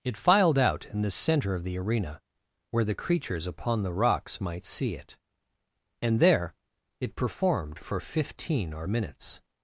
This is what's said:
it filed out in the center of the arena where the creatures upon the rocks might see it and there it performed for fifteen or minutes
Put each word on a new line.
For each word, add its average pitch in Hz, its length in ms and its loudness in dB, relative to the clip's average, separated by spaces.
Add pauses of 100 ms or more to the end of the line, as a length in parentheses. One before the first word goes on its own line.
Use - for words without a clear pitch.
it 120 140 -4
filed 180 400 6
out 98 300 2
in 104 160 -2
the 101 80 0
center 123 420 2
of 87 100 -2
the 90 140 -2
arena 95 440 -2 (500)
where 113 120 2
the 104 120 0
creatures 95 500 -2
upon 110 380 -2
the 92 100 -2
rocks 98 480 0
might 95 240 -4
see 117 300 -2
it - 220 -16 (840)
and 113 180 2
there 120 360 4 (440)
it - 160 -4
performed 113 600 -2
for - 220 -6
fifteen 120 760 -4
or 78 140 -6
minutes 101 560 -4 (220)